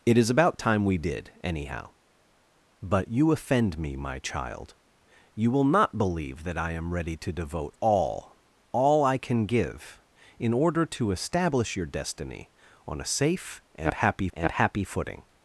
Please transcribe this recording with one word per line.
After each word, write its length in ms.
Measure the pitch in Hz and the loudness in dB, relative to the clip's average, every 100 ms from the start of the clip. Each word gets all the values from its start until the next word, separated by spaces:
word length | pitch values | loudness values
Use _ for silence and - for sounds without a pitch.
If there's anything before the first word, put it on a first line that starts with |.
It 140 | 120 117 | 6 6
is 140 | 113 | 6
about 260 | 127 165 - | 4 4 2
time 260 | 117 107 | 2 4
we 140 | 101 92 | 4 2
did, 320 | 82 60 - - | 0 -4 -8 -10
anyhow!" 480 | 87 80 - 58 - _ _ _ _ _ _ _ _ _ | -4 -4 -4 -10 -12 _ _ _ _ _ _ _ _ _
"But 280 | 95 98 - | 0 0 2
you 220 | 113 156 | 2 4
offend 460 | 151 - 127 110 80 | 2 2 2 2 0
me, 180 | 78 | -6
my 220 | 67 69 65 | -6 -8 -8
child! 560 | - 71 64 - - - _ _ _ _ _ | -6 -6 -6 -10 -14 -20 _ _ _ _ _
you 160 | - 113 | 0 2
will 180 | 139 139 | 4 4
not 300 | 190 214 110 | 4 2 2
believe 440 | 98 82 69 67 | 0 0 -6 -6
that 140 | 82 80 | -6 -4
I 140 | 82 | -4
am 200 | 82 85 | -4 -4
ready 240 | 87 82 80 | -4 -4 -6
to 140 | - | -6
devote 460 | 80 78 80 71 _ | -6 -6 -6 -8 _
all, 600 | 110 101 69 50 - _ _ _ _ | 2 4 2 -4 -12 _ _ _ _
all 320 | 117 139 151 | 0 4 4
I 160 | 135 131 | 4 0
can 260 | - 117 | 0 0
give, 560 | 107 117 76 - - - _ _ - _ | 2 0 0 -6 -18 -20 _ _ -20 _
in 160 | 113 | -2
order 320 | 120 170 160 165 | 2 2 2 -2
to 240 | - 110 | -2 -2
establish 680 | 92 - 175 180 135 110 101 | -2 -2 0 2 2 0 -2
your 80 | |
destiny 640 | 78 71 71 - 69 50 - _ - - - | -4 -4 -6 -8 -10 -10 -16 _ -20 -18 -10
on 120 | 73 | -8
a 60 | |
safe 560 | - - 147 185 - - _ | -4 0 0 -2 -8 -16 _
and 180 | - 78 | -4 -2
happy 340 | - 107 - 92 | 2 0 2 -4
and 160 | - 82 | -2 -2
happy 320 | - 110 107 | 2 0 0
footing!" 420 | 92 95 76 50 - _ | -4 -4 -6 -10 -18 _